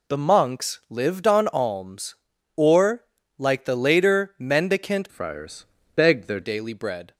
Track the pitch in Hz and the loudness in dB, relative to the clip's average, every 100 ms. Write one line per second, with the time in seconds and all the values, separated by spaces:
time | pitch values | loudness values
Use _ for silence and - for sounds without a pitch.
0 | _ 143 147 196 131 127 - - _ 113 | _ -4 2 4 2 -4 -10 -12 _ -4
1 | 139 190 214 208 214 139 120 98 95 95 | -2 0 2 2 2 -2 -4 -4 -12 -14
2 | - - _ _ _ - 151 170 202 233 | -16 -16 _ _ _ 0 4 6 4 -2
3 | _ _ _ _ 135 135 - 123 135 170 | _ _ _ _ -4 -2 -4 0 4 4
4 | 190 196 196 _ 127 143 180 190 196 196 | 4 0 -4 _ -2 -2 0 -2 -2 -6
5 | - - 85 73 78 - _ _ _ - | -6 -10 -10 -10 -14 -18 _ _ _ 2
6 | 165 131 92 101 101 107 110 110 107 90 | 2 2 -2 -8 -6 -8 -8 -8 -8 -8
7 | 87 | -12